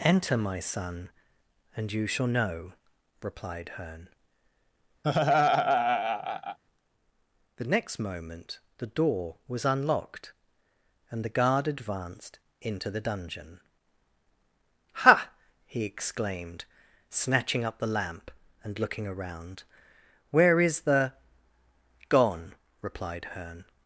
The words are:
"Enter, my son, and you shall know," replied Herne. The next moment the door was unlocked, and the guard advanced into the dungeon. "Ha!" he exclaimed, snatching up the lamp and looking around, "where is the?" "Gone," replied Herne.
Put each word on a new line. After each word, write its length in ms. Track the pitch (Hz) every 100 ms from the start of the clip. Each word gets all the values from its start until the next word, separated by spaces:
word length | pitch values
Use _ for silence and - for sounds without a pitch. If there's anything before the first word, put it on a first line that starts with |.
"Enter, 320 | 151 185 -
my 240 | 120 101 92
son, 520 | - - 90 87 90 _ _ _ _ _ _ -
and 160 | 107
you 140 | 107 107
shall 180 | -
know," 480 | 123 120 104 82 90 - _ _ _ _
replied 480 | 101 - 95 85 85 -
Herne. 320 | 85 80 87 _ _ _ _ _ _ _ _ _ 151 156 147 156 147 139 - 131 120 120 110 104 - 110 - - _ _ _ _ _ _ _ _ _ -
The 80 |
next 340 | 120 208 - -
moment 600 | 104 87 82 85 - - _ -
the 100 | 113
door 520 | - 160 101 85 - -
was 160 | 120
unlocked, 680 | 139 135 143 127 - - - _ _ _ _ _ _ _ _
and 140 | 117
the 80 | 110
guard 360 | 127 123 135 147
advanced 720 | 139 110 98 87 95 - - _ _
into 300 | 113 98 107
the 100 | 104
dungeon. 640 | 110 101 85 87 82 87 _ _ _ _ _ _ _ _ _ _ _ _ _ - 254
"Ha!" 260 | 214 - _ _ _
he 220 | _ 123 104
exclaimed, 800 | - - - 104 92 85 87 - _ _ _ _
snatching 560 | - - 127 - 123
up 140 | 117 -
the 80 | 113
lamp 460 | 107 92 85 - - _ _
and 160 | 110 101
looking 300 | 113 - 104
around, 560 | 95 92 82 85 95 - - _ _ _ _ _
"where 300 | 147 175 170
is 220 | 170 151
the?" 320 | - 139 131 - _ _ _ _ _ _ _ _ -
"Gone," 440 | 139 117 85 82 - _ _
replied 500 | 101 - 92 87 -
Herne. 320 | 95 85 85 - _